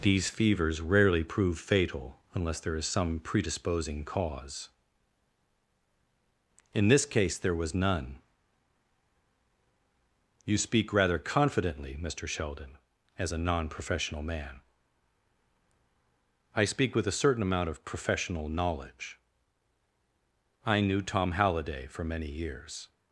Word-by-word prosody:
These 95 -3 +4
fevers 85 -8 +2
rarely 95 -1 +5
prove 90 0 0
fatal 85 -10 0 0.2
unless 80 -2 -3
there 80 0 -4
is 80 -1 -2
some 80 -2 0
predisposing 80 -2 -2
cause." 75 -6 -5 2.0
"In 105 -2 +3
this 140 +4 +8
case 105 - +1
there 95 - 0
was 85 0 -3
none." 90 -9 0 2.2
"You 105 +1 +1
speak 105 +1 +2
rather 95 -4 +4
confidently, 80 - 0
Mister 80 -2 -6
Sheldon, 75 -2 -7 0.4
as - - -2
a 85 0 -3
non 85 -2 0
professional 75 0 -4
man." 80 -2 -8 1.9
"I 105 - +5
speak 115 +5 +1
with 110 -3 +1
a 95 - 0
certain 135 -6 +4
amount 90 -3 0
of 80 - -8
professional 80 -4 -3
knowledge. 80 -3 -4 1.5
I 105 -2 +3
knew 100 0 +2
Tom 95 -2 0
Halliday 80 -9 0
for 85 - -9
many 80 -2 -5
years." 80 +3 -9
85 Hz, 115 wpm, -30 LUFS, 80-100 Hz, 2.2 s, this